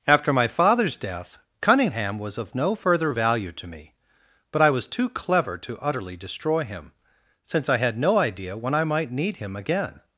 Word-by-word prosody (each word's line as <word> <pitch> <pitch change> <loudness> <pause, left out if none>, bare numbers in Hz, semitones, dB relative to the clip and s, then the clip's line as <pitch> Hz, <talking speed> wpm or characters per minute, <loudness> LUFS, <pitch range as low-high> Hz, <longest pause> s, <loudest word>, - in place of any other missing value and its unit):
"After 145 0 +6
my 125 -3 +4
father's 195 - +3
death 90 -2 -9 0.2
Cunningham 190 - +3
was 105 -1 -8
of 115 - -8
no 165 +11 +1
further 175 -7 +1
value 115 -6 0
to 90 - -11
me, 80 -2 -17 0.6
but 155 - 0
I 155 -1 +8
was 125 -3 -2
too 250 +1 -2
clever 180 -5 0
to 120 -3 -10
utterly 100 -11 -4
destroy 155 - -2
him, - - -12 0.5
since 155 -5 -2
I - - +5
had 120 -1 -1
no 195 - +3
idea 95 - -1
when 125 +5 -4
I 155 +2 +2
might 155 -3 -1
need 155 +12 -3
him 100 -2 -9
again. 100 - -3
130 Hz, 190 wpm, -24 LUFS, 105-165 Hz, 0.6 s, I